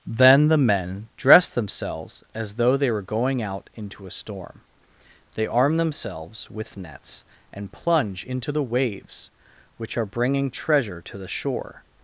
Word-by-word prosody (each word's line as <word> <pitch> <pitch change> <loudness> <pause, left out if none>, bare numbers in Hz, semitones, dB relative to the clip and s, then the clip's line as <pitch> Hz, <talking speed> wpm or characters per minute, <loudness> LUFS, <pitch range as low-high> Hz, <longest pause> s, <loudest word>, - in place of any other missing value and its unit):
"Then 130 +5 +7
the 160 0 +5
men 100 -5 +1
dress 175 +7 +8
themselves 100 -7 -4
as 110 -2 -6
though 120 +3 +3
they 140 -1 +1
were 105 -3 -2
going 120 +6 -1
out 100 -2 -6
into 105 -2 -11
a 95 - -12
storm. 100 -4 -9 0.7
They 110 - 0
arm 140 +6 +3
themselves 110 - -4
with 110 0 -9
nets 80 -9 -7 0.3
and 100 -1 -9
plunge 130 - 0
into 130 +2 -5
the 150 -1 0
waves, 120 -4 -3 0.5
which 115 +1 -7
are 115 - 0
bringing 130 +6 0
treasure 125 - 0
to 95 - -11
the 95 -2 -10
shore. - - -5
115 Hz, 155 wpm, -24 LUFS, 100-135 Hz, 0.7 s, dress